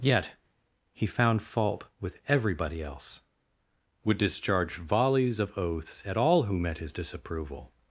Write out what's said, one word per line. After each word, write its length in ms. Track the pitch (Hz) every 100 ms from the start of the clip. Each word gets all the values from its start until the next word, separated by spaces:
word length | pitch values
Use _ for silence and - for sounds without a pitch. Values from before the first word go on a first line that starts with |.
Yet 300 | 131 113 - - _ _ _ _ _
he 120 | -
found 380 | 107 - 117 110
fault 400 | - - 107 98 - _
with 180 | 95 - -
everybody 540 | 143 110 82 80 80
else, 400 | 76 69 - - _ _ _ _ _ _ _ _
would 140 | 107 104
discharge 560 | 101 - - 95 85
volleys 640 | - 82 107 135 135 127 107
of 160 | 101
oaths 460 | - 87 82 - - 101
at 100 | 98
all 260 | 139 175
who 140 | 107 92
met 220 | 85 80
his 120 | 80
disapproval. 800 | - 85 - - 82 73 67 60 _ _